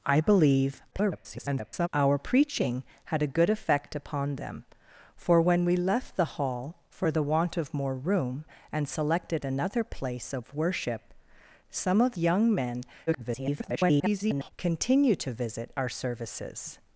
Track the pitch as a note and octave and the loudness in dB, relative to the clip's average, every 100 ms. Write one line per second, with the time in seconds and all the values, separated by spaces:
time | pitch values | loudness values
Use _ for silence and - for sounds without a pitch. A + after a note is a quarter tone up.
0 | - C#3+ D#3 G3+ D3+ C3+ C3+ - - - | 2 2 6 6 6 6 2 -4 -12 -2
1 | G#3 - - B2 - C3+ G#2+ - F3 D3 | -2 -2 -12 -10 -4 -4 -4 -4 -2 2
2 | C#3 C#3 - B3+ D4 - C#3 B2 - - | 2 2 2 2 2 0 -2 -2 -6 -20
3 | - D#3 C#3+ D#3+ E3+ G#3+ - C#3+ - C#3+ | -6 -2 0 2 2 2 0 0 0 -10
4 | - C#3+ C#3+ C#3 A#2+ - - - _ - | -6 -4 -2 -4 -6 -10 -14 -20 _ -20
5 | - - - E3+ E3 F3 F3 F3+ F3+ A3+ | -20 -10 2 4 6 2 2 2 2 0
6 | - - D#3+ - C3+ B2 C3+ - _ - | -2 -2 -2 0 -2 -2 -8 -12 _ -2
7 | E3 D#3 C#3+ D#3 F3 - D3+ C#3+ C#3 C3 | 0 0 2 0 0 -2 -4 -2 -2 -2
8 | D3 G3 B2+ B2+ D#3 - - D3+ D3 - | 0 0 0 -4 -10 -20 -8 -4 -2 -2
9 | D3+ E3+ - D#3 C3+ C3+ E3+ A#3+ A3 - | 0 0 0 -4 -2 -2 -2 -2 -4 -4
10 | C3 B2 - C3 - C#3+ E3 F3+ - A2+ | -4 -6 -6 -8 -6 -2 -2 -2 -4 -6
11 | _ - _ - - - _ - F#3 G3+ | _ -20 _ -20 -20 -20 _ -6 0 2
12 | B3 G#3 E3 F#3 A3+ F#3 B2 B2 B2 - | 2 2 0 2 2 2 -2 -6 -10 -6
13 | - D3+ A2+ A#2 C3+ D3 - D#3 F3 D3 | -4 -2 -4 -4 -2 -4 -4 0 4 4
14 | G3+ G3+ G#3 C4 - - F3 E3 - C4+ | 2 0 0 -2 -6 -4 -2 -2 2 4
15 | C#4+ F3 - A#2 A#2 A2+ A#2 - B2+ - | 4 2 -2 -4 -4 -4 -8 -4 -4 -4
16 | B2+ A#2 A2+ - - - - - _ | -6 -6 -8 -8 -10 -10 -14 -18 _